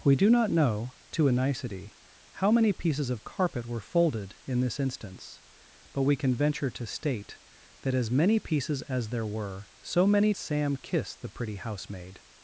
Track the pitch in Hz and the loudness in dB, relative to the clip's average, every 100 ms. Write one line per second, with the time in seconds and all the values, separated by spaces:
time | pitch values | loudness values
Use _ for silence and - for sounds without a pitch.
0 | 143 135 202 240 214 170 139 104 123 - | 4 6 6 4 4 2 2 2 -4 -10
1 | - - 143 123 131 135 117 95 90 - | -8 2 2 4 2 -2 -6 -8 -12 -18
2 | - - - - 196 233 220 196 170 143 | -20 -20 -20 -2 2 4 2 2 -2 0
3 | 127 120 - - 180 123 117 117 - 170 | -2 -4 -6 -2 -2 -2 -6 -8 0 2
4 | 170 113 98 - - 123 127 - 135 - | 2 0 -6 -10 -2 0 0 0 -4 -4
5 | 98 92 - - - - - - - 139 | -12 -12 -16 -20 -20 -20 -20 -20 -8 -2
6 | 135 143 135 120 147 143 135 - 117 - | 0 2 0 2 0 0 -4 -4 -8 -4
7 | 156 113 - - - - - - 135 127 | -4 -4 -8 -20 -20 -20 -20 -6 -2 0
8 | 113 127 180 220 - 151 - 139 143 127 | 2 2 4 2 2 -2 0 -4 -2 -4
9 | 110 117 110 107 104 95 101 - - 175 | -2 -4 -2 -4 -4 -8 -12 -18 -2 2
10 | 196 202 214 202 - 147 147 139 - 170 | 4 4 2 0 -2 0 0 -2 -2 -2
11 | 101 - 110 - 113 101 117 101 - 95 | -2 -8 -12 -6 -6 -4 -6 -8 -8 -10
12 | 90 98 - - | -10 -16 -20 -20